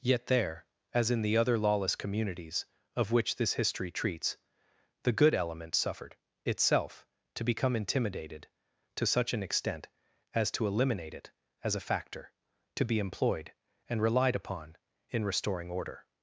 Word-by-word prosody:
Yet 125 -1 +2
there, 105 -11 +1 0.3
as 120 -1 +3
in 120 -2 +2
the 105 +1 +2
other 115 0 +4
lawless 105 -3 +2
communities 100 -5 -3 0.3
of 115 -3 0
which 120 -1 +3
this - - +2
history 90 -1 0
treats, 90 -6 -1 0.7
the 125 - +4
good 150 +7 +6
element 80 -1 -2
suffered - - -1 0.3
itself - - +2 0.3
to - - -3
become 120 +2 +1
intimidated 100 - -2 0.5
to - - 0
such 125 0 +3
an 110 -4 -1
extent 95 - -1 0.5
as 110 -2 +2
to 115 - 0
eliminate 100 -6 0
it - - -13 0.3
as - - +1
a - - -5
factor - - -4 0.4
to - - +2
be 115 -2 +1
employed 95 -3 -1 0.4
and 115 -3 -1
relied 125 +2 +4
upon 85 -5 -9 0.3
in 115 -3 -1
restoring 95 -3 -1
order. 90 +1 -6
110 Hz, 150 wpm, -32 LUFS, 90-120 Hz, 0.7 s, good